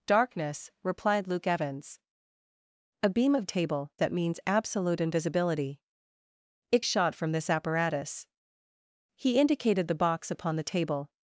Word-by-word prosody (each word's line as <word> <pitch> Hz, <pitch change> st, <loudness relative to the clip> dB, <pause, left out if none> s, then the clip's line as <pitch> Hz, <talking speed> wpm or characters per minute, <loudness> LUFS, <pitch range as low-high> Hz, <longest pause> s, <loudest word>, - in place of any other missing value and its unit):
"Darkness," 205 Hz, -, +1 dB
replied 205 Hz, +2 st, 0 dB
Luke 180 Hz, 0 st, -3 dB
Evans. 150 Hz, -5 st, -2 dB, 1.0 s
"A 210 Hz, -, +6 dB
beam 250 Hz, +8 st, +4 dB
of 235 Hz, -9 st, -2 dB
table 160 Hz, -6 st, -2 dB
that -, -, 0 dB
means 170 Hz, -1 st, -1 dB
absolute 190 Hz, -4 st, +1 dB
invisibility. 165 Hz, -3 st, 0 dB, 0.9 s
It 240 Hz, -1 st, +5 dB
shot 175 Hz, -8 st, +2 dB
from 160 Hz, -1 st, -3 dB
this 160 Hz, +1 st, -2 dB
apparatus" 160 Hz, -2 st, -1 dB, 0.9 s
he 260 Hz, -1 st, +3 dB
indicated 235 Hz, -, +3 dB
the 170 Hz, -, 0 dB
box 165 Hz, 0 st, 0 dB
upon 165 Hz, -2 st, -3 dB
the 160 Hz, -, -2 dB
table. 150 Hz, -4 st, -2 dB
170 Hz, 130 wpm, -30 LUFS, 160-200 Hz, 1.0 s, A